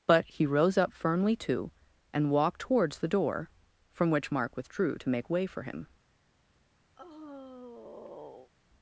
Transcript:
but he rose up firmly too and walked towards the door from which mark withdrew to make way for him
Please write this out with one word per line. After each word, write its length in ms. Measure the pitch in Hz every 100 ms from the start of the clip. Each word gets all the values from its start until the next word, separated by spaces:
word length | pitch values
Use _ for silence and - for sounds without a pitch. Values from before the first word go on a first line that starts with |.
| -
but 180 | 165
he 200 | - -
rose 320 | 147 143 175 190
up 160 | 180
firmly 420 | - 165 175 202
too 360 | 226 - 117 - _ _ _ _
and 180 | 147 147
walked 300 | 143 156 -
towards 380 | - 254 165 -
the 80 | 165
door 420 | 202 143 - 165 _ _ _ _
from 200 | - 170
which 240 | 151 -
mark 240 | 143 117 -
withdrew 400 | - - 175
to 160 | - 139
make 200 | 123 -
way 160 | 175 190
for 180 | -
him 240 | 131 78 - _ _ _ _ _ _ _ _ _ _ - 359 311 302 277 262 254 247 233 226 - - 147 147 117 131 _ _ _